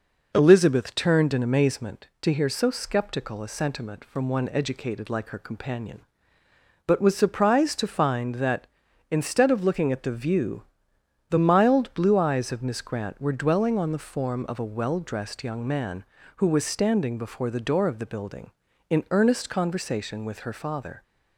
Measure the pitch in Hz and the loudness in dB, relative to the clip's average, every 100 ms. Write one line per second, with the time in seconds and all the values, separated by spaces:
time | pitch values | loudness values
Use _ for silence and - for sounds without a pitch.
0 | _ _ _ - 151 190 165 127 - - | _ _ _ 4 10 10 8 2 -2 -2
1 | 175 160 151 131 120 135 143 - 110 - | 2 4 4 0 0 2 2 0 -10 -12
2 | - _ - 147 139 - 247 - - 202 | -20 _ -2 0 -2 0 -2 -2 -2 -2
3 | 202 - - 107 107 - 151 135 110 104 | -2 -10 -8 -10 -10 -4 -4 -4 -10 -12
4 | - 139 131 131 127 135 135 127 127 101 | -10 -6 -2 -2 -2 -2 -4 -6 -6 -6
5 | 107 113 107 107 - 110 131 120 104 98 | -4 -6 -6 -14 -12 -10 -8 -8 -8 -14
6 | _ _ _ _ _ _ _ _ - 170 | _ _ _ _ _ _ _ _ -2 2
7 | 202 190 202 - 208 254 302 - 208 - | 2 4 0 2 2 4 2 -2 -4 0
8 | 147 123 123 120 131 120 _ _ _ _ | 0 0 -4 -2 -2 -2 _ _ _ _
9 | _ 156 - - 262 240 185 185 147 131 | _ -2 0 2 4 4 0 0 0 0
10 | 139 117 139 185 104 113 _ _ _ _ | -4 -4 -2 0 -2 -6 _ _ _ _
11 | _ _ _ 165 165 180 226 269 240 - | _ _ _ 2 6 6 6 4 0 0
12 | 185 208 160 135 123 123 127 117 - 120 | 2 4 4 0 -2 -4 -6 -6 -6 -4
13 | 104 - 143 131 151 175 233 220 160 156 | -4 -4 -4 -2 0 2 0 0 -2 -4
14 | - 143 127 123 - 120 110 107 117 175 | -6 -4 -4 -4 -6 -6 -6 -4 -2 -2
15 | 165 110 104 - 127 113 120 143 113 90 | -4 -6 -6 -8 -8 -6 -4 -4 -4 -8
16 | - _ - - 190 156 - - 208 220 | -12 _ -20 -2 2 2 0 -2 0 2
17 | 135 117 113 - 120 120 113 160 196 110 | 0 -4 -10 -4 -4 -2 -2 0 0 -4
18 | 113 107 101 - - _ _ _ _ 156 | -8 -8 -8 -12 -16 _ _ _ _ -2
19 | - 190 226 247 - 185 175 175 - 113 | 2 2 2 2 -2 -2 -2 -4 -6 -6
20 | - 107 110 104 120 - 151 151 113 - | -6 -8 -8 -8 -10 -8 -8 -8 -10 -16
21 | _ _ _ | _ _ _